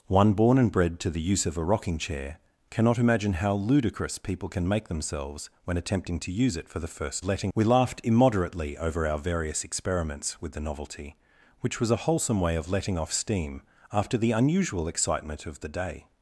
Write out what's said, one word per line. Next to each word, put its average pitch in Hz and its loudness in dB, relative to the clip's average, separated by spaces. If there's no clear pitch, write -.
One 98 8
born 113 6
and 117 6
bred 85 2
to - -2
the 82 -2
use 90 2
of 82 -2
a 82 -2
rocking 90 0
chair 71 -8
cannot 117 2
imagine 113 2
how 101 0
ludicrous 104 0
people 92 -6
can 87 -2
make 107 0
themselves 73 -6
when 87 -2
attempting 87 -2
to - -8
use 107 0
it 80 -10
for - -8
the 80 -6
first - -8
letting. 95 -2
We 110 2
laughed 123 4
immoderately 92 2
over 80 -2
our 76 -2
various 80 -4
experiments 80 -4
with 80 -8
the 78 -8
novelty, 73 -8
which - -4
was 113 2
a 113 0
wholesome 156 0
way 85 2
of 82 -4
letting 95 -2
off 80 -4
steam 76 -4
after 104 -2
the 113 2
unusual 123 0
excitement 78 -4
of 78 -12
the 80 -12
day. 85 -8